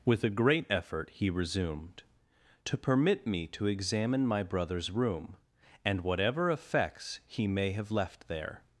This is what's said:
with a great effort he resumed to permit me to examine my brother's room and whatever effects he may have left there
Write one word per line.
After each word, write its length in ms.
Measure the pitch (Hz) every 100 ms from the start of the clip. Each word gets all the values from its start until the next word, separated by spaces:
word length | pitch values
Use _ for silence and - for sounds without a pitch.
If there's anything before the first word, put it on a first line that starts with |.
with 200 | - 113
a 80 | 113
great 340 | 101 120 160 -
effort 440 | 95 - 82 80
he 180 | - 98
resumed 720 | 87 82 98 87 76 82 - - _ _ _ _ _
to 100 | -
permit 520 | 139 - 131 160 196 117
me 180 | 90 82
to 180 | - 104
examine 580 | 98 92 107 113 131
my 160 | 127 104
brother's 480 | 92 92 85 87 85
room 480 | 101 123 85 80 95 _ _ - -
and 160 | 101 95
whatever 480 | 87 90 104 147 175
effects 720 | 156 - 147 85 - - - _
he 200 | - 104
may 260 | 98 98
have 180 | 98 104
left 360 | 107 92 - -
there 360 | 80 76 - _ _